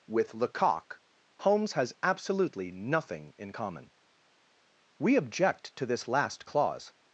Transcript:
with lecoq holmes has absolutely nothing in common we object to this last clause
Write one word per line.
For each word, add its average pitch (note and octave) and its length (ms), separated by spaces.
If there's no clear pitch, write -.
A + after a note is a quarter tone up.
with A2 260
lecoq A2+ 640
holmes G#3 320
has C3 280
absolutely F#3 720
nothing F#2 680
in G2+ 140
common F#2+ 420
we A3 160
object E3+ 600
to B2+ 120
this A#2 200
last B2 380
clause F#2 500